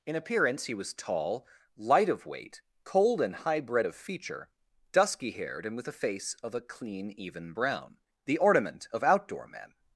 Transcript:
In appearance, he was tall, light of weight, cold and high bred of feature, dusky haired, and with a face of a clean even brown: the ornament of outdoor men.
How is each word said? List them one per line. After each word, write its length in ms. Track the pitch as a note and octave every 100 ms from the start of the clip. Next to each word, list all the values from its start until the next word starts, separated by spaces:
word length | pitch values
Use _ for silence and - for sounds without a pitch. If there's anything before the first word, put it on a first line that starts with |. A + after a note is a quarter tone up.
In 100 | -
appearance, 500 | D#3+ D#3+ A#3 C#3 C#3+
he 80 | -
was 200 | G#2 F#2+
tall, 520 | - - F2 D#2 A#2+ _ - _ -
light 320 | G#2+ D3 G3+
of 160 | A2
weight, 360 | D2+ C2+ - - _ _
cold 380 | - F#3+ A3 A3+
and 140 | G#2
high 240 | F2+ E3 D#3
bred 280 | B2 A#2+
of 100 | F#2+
feature, 540 | - - F3+ - C2 - _ _ _ _
dusky 400 | F3+ G3+ - A#2
haired, 340 | F#2+ C#2+ C#2
and 100 | G#2
with 120 | A#2 C3
a 60 |
face 420 | - B2 G2 - -
of 120 | A#2
a 60 | A#2
clean 500 | - - A#2+ F#2+ G#2
even 420 | G#2 F#2 F2 E2+
brown: 460 | E2+ C3 G2 B1+ - _ _
the 120 | - D3+
ornament 500 | G3 E3+ F#2+ - -
of 100 | A#2
outdoor 440 | C#3 G3 - D2 A#1
men. 260 | G1+ G#1 _ _